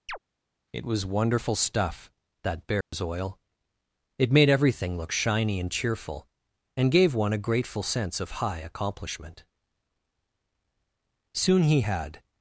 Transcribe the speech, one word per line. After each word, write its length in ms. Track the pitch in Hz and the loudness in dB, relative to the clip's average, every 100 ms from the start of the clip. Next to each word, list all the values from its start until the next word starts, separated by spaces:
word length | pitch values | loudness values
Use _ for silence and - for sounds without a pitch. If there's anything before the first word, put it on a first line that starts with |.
| - - _ _ _ _ _ | -14 -14 _ _ _ _ _
It 140 | 117 | -10
was 180 | 120 110 | -4 -4
wonderful 520 | 95 101 113 117 - | -2 0 2 0 0
stuff, 560 | 107 - 110 92 - - _ _ _ | -2 -2 -2 -2 -4 -18 _ _ _
that 240 | 95 82 - | -6 -6 -4
bear's 340 | 104 - - | -4 -4 -6
oil. 380 | 87 85 95 - _ _ _ _ _ _ _ - | -4 -4 -6 -8 _ _ _ _ _ _ _ -2
It 140 | 127 | 4
made 180 | 143 143 | 6 6
everything 480 | 139 139 - 90 87 | 6 4 2 -4 -4
look 120 | 82 | -4
shiny 480 | - 117 110 110 98 | -2 0 2 0 0
and 120 | 90 | -2
cheerful, 560 | - 117 113 - 71 - _ _ _ _ - | -2 -2 -4 -6 -10 -12 _ _ _ _ 0
and 140 | 131 | 4
gave 240 | 165 185 | 4 4
one 180 | 120 104 | 4 0
a 60 | 107 | 0
grateful 420 | 104 117 123 - | 0 0 -2 -6
sense 400 | - 123 95 - | -4 -4 -4 -4
of 180 | 90 - | -8 -4
high 200 | 110 82 | -4 -4
accomplishment. 840 | 80 - 101 - - - 78 - _ _ _ _ _ _ _ _ _ _ _ _ _ _ _ _ _ _ _ | -10 -6 -6 -6 -10 -10 -12 -16 _ _ _ _ _ _ _ _ _ _ _ _ _ _ _ _ _ _ _
Soon 300 | - - 185 | -2 2 4
he 180 | 156 151 | 6 4
had 420 | 110 90 76 - _ _ | 2 -4 -6 -12 _ _